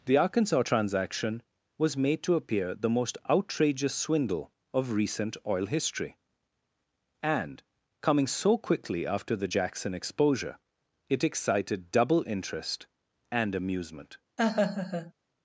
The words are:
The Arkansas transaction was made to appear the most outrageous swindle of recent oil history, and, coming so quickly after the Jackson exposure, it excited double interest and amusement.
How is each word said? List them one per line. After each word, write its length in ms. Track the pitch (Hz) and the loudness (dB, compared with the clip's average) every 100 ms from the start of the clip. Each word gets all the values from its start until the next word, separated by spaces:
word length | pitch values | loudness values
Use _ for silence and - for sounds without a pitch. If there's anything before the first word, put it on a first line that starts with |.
The 120 | - 135 | 4 4
Arkansas 460 | 180 233 208 147 | 4 2 2 2
transaction 800 | 117 117 104 95 95 - 113 117 _ _ _ - | 4 2 2 0 -2 -4 -4 -4 _ _ _ -2
was 200 | 156 135 | -2 2
made 260 | 135 151 | 0 0
to 120 | - | 2
appear 400 | 170 131 104 90 | 0 2 -2 -2
the 140 | 98 113 | -2 0
most 280 | 117 120 - - | 2 0 -6 2
outrageous 680 | 165 - - 151 135 139 | 2 2 0 2 2 -2
swindle 580 | - - 156 120 85 69 _ _ | -2 0 0 2 -2 -4 _ _
of 200 | 131 131 | -2 0
recent 440 | 107 104 - 107 - | 0 0 -2 -4 -6
oil 220 | - 95 98 | -2 -2 0
history, 500 | 151 - - 78 - _ _ _ _ _ _ _ _ _ _ | -2 -4 -6 -8 -10 _ _ _ _ _ _ _ _ _ _
and, 420 | 151 147 76 67 _ _ _ _ | -2 -2 -2 -10 _ _ _ _
coming 260 | - 147 131 | 2 2 2
so 300 | - 196 220 | 0 2 2
quickly 480 | - 165 - 87 | 2 -2 0 -4
after 300 | 73 101 - | -2 -4 -2
the 140 | 107 95 | -2 0
Jackson 480 | 98 90 - 104 | 0 -2 -4 -6
exposure, 640 | 90 - - 147 127 80 - _ _ _ _ _ | -6 -8 0 2 2 -4 -12 _ _ _ _ _
it 160 | 135 | 0
excited 680 | 160 - - 104 95 101 87 | 0 0 0 0 0 -4 2
double 320 | 120 123 165 - | 2 4 2 0
interest 600 | 101 - 82 - - - _ _ _ _ | -4 -4 -8 -6 -10 -14 _ _ _ _
and 240 | 120 107 | -2 0
amusement. 640 | 92 92 92 85 78 71 - _ - 226 - 185 202 180 175 160 _ _ _ | -2 -2 -2 -4 -12 -18 -20 _ -2 0 2 0 -2 -6 -8 -8 _ _ _